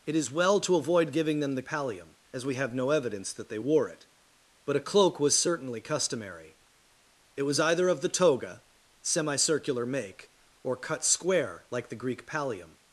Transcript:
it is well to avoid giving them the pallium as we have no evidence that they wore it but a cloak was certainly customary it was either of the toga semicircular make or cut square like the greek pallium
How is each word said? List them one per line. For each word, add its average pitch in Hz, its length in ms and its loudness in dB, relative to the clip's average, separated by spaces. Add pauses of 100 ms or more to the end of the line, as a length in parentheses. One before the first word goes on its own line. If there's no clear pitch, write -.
it 151 100 -4
is 139 160 0
well 180 300 4
to 180 140 4
avoid 165 360 2
giving 151 300 0
them 139 140 -2
the 127 100 -4
pallium 113 500 -6 (160)
as 127 140 -8
we 139 100 -2
have 123 180 -2
no 131 180 0
evidence 113 420 -2
that 110 160 -12
they 110 100 -6
wore 127 320 2
it - 160 -18 (600)
but 143 100 0
a 139 40 2
cloak 190 400 4
was 143 180 4
certainly 131 440 -2
customary 101 760 -6 (760)
it 139 80 -2
was 143 160 2
either 170 300 4
of 156 120 0
the 180 80 -2
toga 123 520 2 (400)
semicircular 139 840 0
make 123 460 -8 (300)
or 127 160 -4
cut 151 260 -6
square 165 680 0
like 123 180 -4
the 123 60 -8
greek 120 320 -6
pallium 123 500 -6 (160)